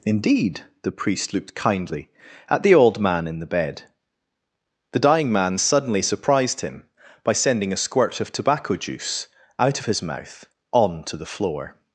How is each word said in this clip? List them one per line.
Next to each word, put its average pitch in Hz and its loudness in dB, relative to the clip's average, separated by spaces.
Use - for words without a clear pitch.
"Indeed?" 107 2
The 98 -2
priest - -4
looked 98 -4
kindly 90 -2
at 147 2
the 202 6
old 120 6
man 87 0
in 80 -6
the 82 -8
bed. 82 -4
The - 0
dying 143 4
man 92 0
suddenly 127 2
surprised 131 0
him 65 -10
by 113 0
sending 104 0
a 92 -2
squirt - -2
of 107 -6
tobacco 143 0
juice - -8
out 135 2
of - -8
his 107 -2
mouth 71 -10
on 90 2
to - -10
the 78 -10
floor. 76 -6